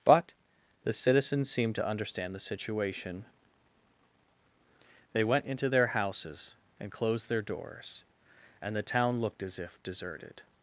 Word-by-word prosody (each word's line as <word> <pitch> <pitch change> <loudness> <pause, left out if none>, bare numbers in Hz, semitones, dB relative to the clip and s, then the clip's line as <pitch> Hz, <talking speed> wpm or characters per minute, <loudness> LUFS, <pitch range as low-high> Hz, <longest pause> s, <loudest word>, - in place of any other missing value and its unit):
But - - +9 0.5
the - - 0
citizens 140 +1 +4
seemed 115 -4 +2
to - - -1
understand 105 -4 -3
the 95 - -8
situation. 100 -2 -3 1.9
They 110 - +4
went 125 +6 +3
into 135 0 -1
their 125 -2 +6
houses, 100 -4 -2 0.3
and 105 - -9
closed 115 0 -1
their 115 -2 +1
doors, 105 - -6 0.6
and 105 +1 -4
the 105 - -1
town 120 +2 +2
looked 110 -3 -3
as 95 -1 -4
if 85 -1 -8
deserted. 95 -1 -4
110 Hz, 135 wpm, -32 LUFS, 100-120 Hz, 1.9 s, But